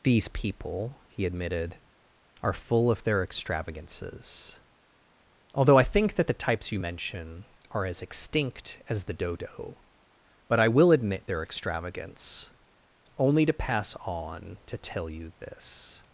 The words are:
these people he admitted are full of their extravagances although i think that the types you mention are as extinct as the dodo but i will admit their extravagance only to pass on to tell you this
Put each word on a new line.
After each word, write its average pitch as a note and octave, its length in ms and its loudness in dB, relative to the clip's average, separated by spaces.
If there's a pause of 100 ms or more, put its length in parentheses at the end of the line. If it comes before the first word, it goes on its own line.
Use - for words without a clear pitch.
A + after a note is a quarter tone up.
these A#2+ 260 4
people G#2 760 -6
he - 180 -4
admitted F2 520 -4 (640)
are F#2 120 0
full A#2+ 360 2
of A2+ 140 0
their G#2 180 2
extravagances - 1400 -6 (960)
although C#3 240 8
i C3 60 8
think G#3 320 2
that E3+ 120 2
the B2 60 -2
types - 380 -2
you G#2 80 -2
mention F2 720 -6 (260)
are G2+ 120 -2
as F2+ 180 -2
extinct - 880 -4
as G#2+ 180 -4
the F#2+ 80 -6
dodo - 680 -8 (680)
but A2+ 120 4
i A2+ 80 6
will D3+ 240 8
admit A2 380 2
their E2+ 140 -2
extravagance - 1080 -6 (680)
only D3 280 6
to D3 80 2
pass - 420 -2 (100)
on F2 600 -8
to - 120 -8
tell - 320 -4
you D#2+ 300 -10
this - 640 -12 (100)